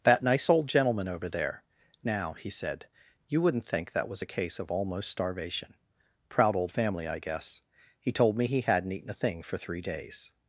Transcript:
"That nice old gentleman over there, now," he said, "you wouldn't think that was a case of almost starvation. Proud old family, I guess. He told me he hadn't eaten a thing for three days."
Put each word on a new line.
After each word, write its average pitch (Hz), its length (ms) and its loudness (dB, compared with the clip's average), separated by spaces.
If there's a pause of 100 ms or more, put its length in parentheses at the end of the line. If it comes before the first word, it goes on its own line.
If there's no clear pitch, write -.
"That 123 220 6
nice 131 260 4
old 160 180 6
gentleman 120 400 2
over 87 220 -4
there, 80 340 -4 (400)
now," 98 300 -2
he - 160 -10
said, 76 380 -4 (400)
"you 151 140 0
wouldn't 151 240 2
think 85 260 -4
that - 180 -2
was 104 140 -6
a 92 40 -2
case - 340 -4
of 92 100 -6
almost 95 400 -2
starvation. 90 680 -4 (540)
Proud 107 260 4
old 90 160 0
family, 95 380 -2
I 80 120 -4
guess. - 420 -4 (380)
He - 120 -2
told 113 260 4
me 120 100 2
he 131 140 0
hadn't 95 300 2
eaten 95 180 -8
a 104 40 -8
thing 85 280 -2
for - 160 -6
three 87 240 -6
days." 78 520 -8 (160)